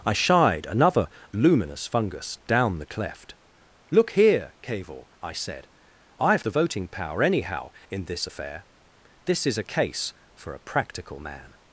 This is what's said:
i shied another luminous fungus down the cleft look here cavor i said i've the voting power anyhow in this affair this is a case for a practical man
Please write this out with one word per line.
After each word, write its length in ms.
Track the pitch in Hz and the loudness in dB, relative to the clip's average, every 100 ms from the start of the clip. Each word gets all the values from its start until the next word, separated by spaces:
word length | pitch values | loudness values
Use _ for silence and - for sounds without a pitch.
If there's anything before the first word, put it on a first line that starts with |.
i 80 | 117 | -2
shied 520 | 104 - 180 135 80 | 0 4 6 6 2
another 420 | - 104 165 123 87 - - | -2 4 4 4 0 -8 -8
luminous 560 | 101 147 147 76 71 - | 2 4 4 2 -8 -4
fungus 520 | 120 104 76 - - - | -2 -2 -6 -12 -12 0
down 320 | 117 120 85 | 2 2 0
the 60 | |
cleft 500 | 76 - 98 - - - _ _ _ _ _ | -6 -6 -8 -8 -20 -20 _ _ _ _ _
look 200 | 190 226 | 2 4
here 420 | 190 220 147 73 _ | 4 6 4 -2 _
cavor 420 | - 107 80 65 - _ | -8 -6 -6 -14 -16 _
i 120 | 85 | -10
said 340 | - - 69 - _ _ _ _ - | -8 -8 -10 -14 _ _ _ _ 0
i've 240 | 156 214 | 2 2
the 100 | 113 | 2
voting 380 | 139 165 104 90 | 0 0 -2 -6
power 340 | - 82 82 | -8 -6 0
anyhow 480 | 156 175 90 78 64 - - | 2 2 -2 -8 -8 -18 -10
in 140 | 95 | -8
this 220 | 87 87 | -6 -8
affair 400 | - - 71 80 - _ _ _ _ _ - | -8 -10 -12 -12 -16 _ _ _ _ _ -4
this 200 | 180 147 | 0 0
is 120 | 110 | -2
a 60 | |
case 500 | - - 101 - - - _ | -4 -2 -2 -4 -8 -10 _
for 200 | - - | -16 -14
a 60 | 67 | -14
practical 600 | - 143 131 - - 71 | -2 -2 -2 -10 -12 -12
man 360 | 76 69 - - _ | -12 -14 -18 -20 _